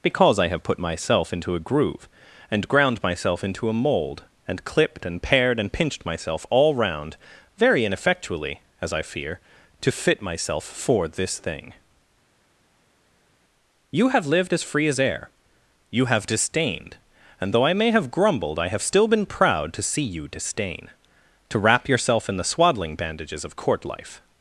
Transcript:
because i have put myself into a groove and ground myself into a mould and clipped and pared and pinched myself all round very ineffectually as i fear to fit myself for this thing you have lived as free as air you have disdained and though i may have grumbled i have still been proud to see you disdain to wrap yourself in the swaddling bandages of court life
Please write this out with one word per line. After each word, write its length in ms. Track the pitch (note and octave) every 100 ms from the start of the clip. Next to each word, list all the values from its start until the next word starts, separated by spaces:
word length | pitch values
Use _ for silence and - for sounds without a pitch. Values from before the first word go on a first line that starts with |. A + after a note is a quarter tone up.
because 380 | F3 - F3+ G2+
i 80 | F2
have 160 | E2
put 160 | - F#2+
myself 520 | F2 E2 - A2 -
into 240 | F2 E2+
a 40 | F2
groove 500 | D#2+ C#3 G#2+ - - _ - - -
and 180 | G#2+ G2
ground 340 | C#3 C#3 A2+
myself 400 | F#2 F2 G2 F2
into 260 | G2+ F#2 A2+
a 40 |
mould 500 | A2+ C#3+ A2 C#2+ C#2+ - _ -
and 160 | G2
clipped 400 | - - D#3+ -
and 160 | F2+ F2
pared 380 | - C3+ B2+ A#2
and 120 | G2+
pinched 340 | - D#3+ -
myself 400 | - E2 - D#2+ -
all 260 | B2 D3+
round 420 | C3 G#2 D2+ D2+ - - - _ -
very 280 | A#3+ F3+
ineffectually 800 | G#2+ F#2+ F3+ F3+ - E2 D2 C#2 _ _
as 120 | E2
i 100 | D#2
fear 360 | - - C#2+ F2 _ - _ _
to 100 | C3+
fit 300 | - - E3
myself 420 | G2 E2+ - D#2
for 440 | - - - A2+ D#2+
this 320 | E2+ F#2 -
thing 360 | - C#2+ - - _ _ _ _ _ _ _ _ _ _ _ _ _ _ _ _ _ _ _ _ _
you 180 | C#3+ B3+
have 180 | B3+ D3
lived 260 | E3+ F3+
as 100 | E3+
free 240 | - D3 D3+
as 120 | C3
air 320 | C3 D#2 - _ _ _ _ _ _
you 160 | A2+ B2+
have 200 | A2+ -
disdained 680 | A2 - D#3+ D#3 D#2+ - - _ _ - _
and 120 | F#2+
though 140 | A#2 C#3
i 60 |
may 180 | F#3+ A#3
have 200 | A3 C3
grumbled 480 | D#3 G#3 B2+ D#2 D#2+
i 100 | F2
have 140 | G#2
still 260 | - F#3+ A3
been 180 | A3 G3
proud 460 | - F3+ F2 D2+
to 80 | -
see 200 | - -
you 260 | C3+ E2 D2
disdain 640 | - - - G2 D#2 - _ _ _ _ _ _
to 100 | A2+
wrap 300 | G#2 A#2+ -
yourself 400 | B2+ - A#2 -
in 80 | F#2+
the 80 |
swaddling 500 | F2+ - F3 B2 D#2+
bandages 500 | D#2 E2 D#2 D#2 D#2
of 120 | D2+ -
court 280 | - A2+
life 380 | - G1+ - - _ _